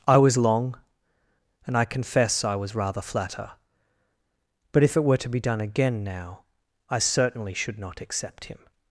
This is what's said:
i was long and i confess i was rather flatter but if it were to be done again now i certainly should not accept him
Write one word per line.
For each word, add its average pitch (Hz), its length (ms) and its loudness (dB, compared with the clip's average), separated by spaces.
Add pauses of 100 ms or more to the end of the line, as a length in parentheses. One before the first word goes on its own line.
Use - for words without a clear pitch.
i 139 100 8
was 135 200 6
long 120 400 2 (880)
and - 120 -2
i 117 80 2
confess - 580 0
i 104 120 -2
was 101 200 -6
rather 98 260 -2
flatter 104 500 -8 (1200)
but 147 120 6
if 147 140 2
it 156 60 2
were 135 140 4
to 127 120 -6
be 123 100 -2
done 113 220 -2
again 107 420 -2
now 92 380 -10 (480)
i 123 100 -2
certainly 117 540 -2
should 107 240 -6
not 95 240 -12
accept - 440 -10
him - 140 -16 (320)